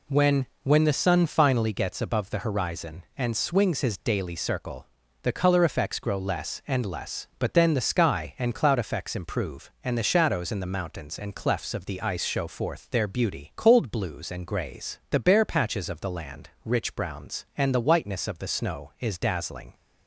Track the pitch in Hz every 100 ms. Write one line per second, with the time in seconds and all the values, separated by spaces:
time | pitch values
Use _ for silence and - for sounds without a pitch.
0 | _ 139 143 143 131 _ 131 151 156 143
1 | 185 175 170 - 143 123 110 101 95 -
2 | 98 110 95 101 113 101 90 85 80 80
3 | - - 120 113 - 180 202 147 127 98
4 | - 104 90 85 - 95 - - - _
5 | _ _ 123 - 180 180 170 - 107 -
6 | 117 98 95 82 - - - 131 107 78
7 | - - - _ 123 170 165 143 - -
8 | 165 82 78 - 120 - 151 131 - 98
9 | - 104 85 131 90 69 - _ 127 120
10 | 113 175 156 95 90 101 92 95 90 -
11 | 73 - 101 - 139 101 - 104 - 92
12 | 104 90 - 107 82 - 95 73 - 120
13 | 104 123 113 71 71 - 220 247 131 113
14 | 90 71 - 90 85 101 71 - - -
15 | _ 139 143 208 220 165 113 104 87 82
16 | 98 87 73 69 76 _ 110 117 - -
17 | 85 73 73 - - - 139 123 117 165
18 | 104 98 - 92 92 - 107 76 73 _
19 | 120 92 113 87 - 64 55 - _ _